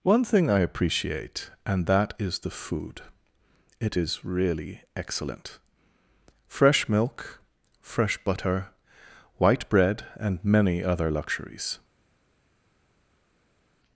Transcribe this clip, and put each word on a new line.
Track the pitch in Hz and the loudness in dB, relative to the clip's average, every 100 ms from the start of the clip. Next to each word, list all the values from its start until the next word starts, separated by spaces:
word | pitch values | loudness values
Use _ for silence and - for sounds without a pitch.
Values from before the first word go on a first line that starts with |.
One | 175 226 | 4 2
thing | 247 208 156 | 4 2 4
I | 101 | 4
appreciate, | 87 - 87 - 80 76 53 - - - | 2 0 -2 0 -4 -6 -8 -14 -14 -10
and | - 95 | -4 -2
that | 85 95 104 - | 2 0 0 -4
is | 98 - | -6 -4
the | 92 | -8
food; | - - 78 82 - - _ _ _ _ _ _ _ | -10 -8 -8 -8 -14 -20 _ _ _ _ _ _ _
it | 110 90 | -4 -2
is | 85 - | -2 -6
really | - 90 92 80 80 95 _ | -4 0 0 -2 -6 -14 _
excellent: | - 85 - 73 55 - - _ _ _ _ _ _ _ _ _ | -12 -10 -8 -8 -8 -16 -20 _ _ _ _ _ _ _ _ _
fresh | - 139 143 - | 4 4 4 0
milk, | 107 120 - - - _ _ _ _ | 0 0 -6 -18 -20 _ _ _ _
fresh | - - 104 - | -8 -2 -2 -2
butter, | - 90 95 92 95 _ _ _ - - _ _ | -4 -2 -2 -2 -4 _ _ _ -20 -20 _ _
white | 90 - - | 2 2 2
bread | 104 92 107 - - | 4 4 0 -10 -6
and | 107 90 | -4 -2
many | 101 104 101 87 | 4 4 4 2
other | 90 85 82 | 0 0 0
luxuries. | 76 - - - - - - _ _ _ _ _ _ _ _ _ _ _ _ _ _ _ _ _ _ _ _ _ | -2 -4 -8 -8 -12 -10 -12 _ _ _ _ _ _ _ _ _ _ _ _ _ _ _ _ _ _ _ _ _